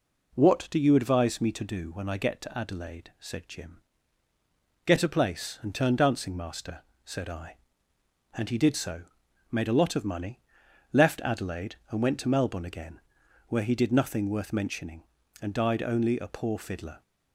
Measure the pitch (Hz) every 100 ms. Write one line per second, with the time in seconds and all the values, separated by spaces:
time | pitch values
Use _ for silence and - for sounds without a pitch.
0 | _ _ _ - 156 - - 165 147 143
1 | 120 127 120 - 113 - 104 101 82 87
2 | 98 98 123 - - - 110 92 85 82
3 | - _ - 95 - - 82 85 _ _
4 | _ _ _ _ _ _ _ _ - 175
5 | 165 160 113 85 - - 107 - 131 123
6 | 143 117 - 90 82 - - 82 _ _
7 | - - 90 82 85 - _ _ _ _
8 | _ _ _ - 107 117 151 - - 82
9 | 85 _ _ _ _ 113 113 123 170 147
10 | 104 87 90 - _ _ _ _ _ 127
11 | 156 - - 113 92 85 101 - _ 107
12 | 123 139 120 135 123 95 87 85 82 -
13 | _ _ _ _ _ 117 107 120 117 127
14 | 127 113 101 104 98 107 101 - 85 82
15 | _ _ _ - 104 101 113 113 120 117
16 | 113 120 - - 117 107 - 92 80 -
17 | _ _ _